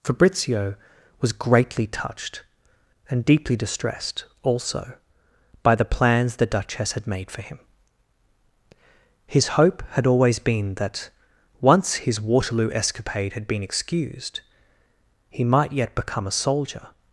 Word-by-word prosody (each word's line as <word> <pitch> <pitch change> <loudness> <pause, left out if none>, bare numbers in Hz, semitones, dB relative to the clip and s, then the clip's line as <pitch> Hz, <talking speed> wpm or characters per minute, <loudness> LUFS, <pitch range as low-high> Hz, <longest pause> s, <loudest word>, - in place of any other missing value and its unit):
Fabrizio 130 - +2 0.4
was 125 - +1
greatly 120 0 +2
touched, - - -8 0.7
and 120 -2 -2
deeply 150 -3 +4
distressed, - - -4 0.2
also, 125 -1 -2 0.7
by 115 - +7
the - - +1
plans 120 -1 +2
the 120 - +3
duchess 105 -1 -3
had - - -8
made 95 -2 -6
for - - -10
him. - - -13 1.7
His 140 - +3
hope 165 +5 +4
had 135 -1 0
always 125 -3 +5
been 105 -4 -1
that, - - -6 0.5
once 170 +8 +6
his 115 -4 -2
Waterloo 115 0 +1
escapade 105 -2 -2
had 105 - -9
been 105 -5 -3
excused, 145 - -4 0.9
he - - -4
might 130 +4 +3
yet 125 -5 -2
become 110 -4 -4
a - - -6
soldier. 140 +6 -1
120 Hz, 125 wpm, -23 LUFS, 110-130 Hz, 1.7 s, by